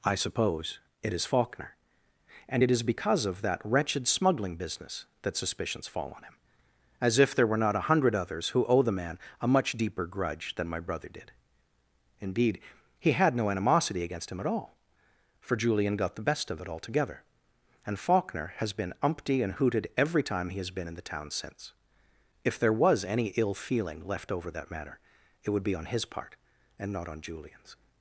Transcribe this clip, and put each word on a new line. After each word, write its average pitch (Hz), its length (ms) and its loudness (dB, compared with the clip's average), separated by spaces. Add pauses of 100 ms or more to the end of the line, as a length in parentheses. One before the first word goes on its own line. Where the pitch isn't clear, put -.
I 101 120 2
suppose 95 640 0 (240)
it 98 100 -2
is 85 140 -4
Faulkner, - 480 0 (760)
and 127 140 4
it 127 100 6
is 117 120 2
because 127 420 0
of 92 160 -2
that 92 240 0
wretched 131 420 0
smuggling 113 480 0
business - 520 -10 (160)
that 95 120 -2
suspicions - 540 -6
fall 71 260 -6
on - 80 -18
him, - 120 -20 (640)
as 120 180 4
if 139 160 6
there 123 120 6
were 110 100 2
not 107 180 2
a 92 140 -2
hundred 135 260 4
others 87 340 -4
who 120 180 2
owe 127 140 6
the 117 120 2
man 85 260 -6 (220)
a - 60 0
much 131 300 2
deeper 107 300 -2
grudge 85 480 -6
than 85 140 -4
my 82 120 -4
brother 85 300 -6
did; - 220 -18 (880)
indeed 104 400 2 (400)
he 160 140 4
had 143 220 4
no 113 140 2
animosity 101 540 2
against 87 280 -8
him 92 80 -6
at 104 60 -6
all, 208 320 -4 (640)
for - 140 0
Julian 104 420 2
got 98 180 0
the 110 120 -4
best - 240 -2
of 85 100 -6
it - 80 -8
altogether, 113 540 -4 (600)
and 104 160 -4
Faulkner 170 580 0
has 107 160 -2
been 92 280 -4
umpty 139 400 2
and 95 120 0
hooted 120 440 2
every 156 240 2
time 90 300 -2
he 95 80 -6
has 92 100 -6
been 90 180 -6
in 82 80 -10
the 82 60 -12
town 76 300 -8
since. - 420 -10 (720)
If 123 140 0
there 110 140 4
was 120 300 4
any 107 260 -2
ill 101 260 0
feeling 85 500 -4
left 95 260 -6
over 87 200 -4
that 78 180 -10
matter, 78 300 -10 (440)
it - 60 -2
would 104 140 0
be 98 100 0
on 80 140 -4
his 113 180 -2
part - 300 -10 (420)
and 101 160 -6
not 87 160 -6
on 78 100 -10
Julian's. 80 580 -14 (240)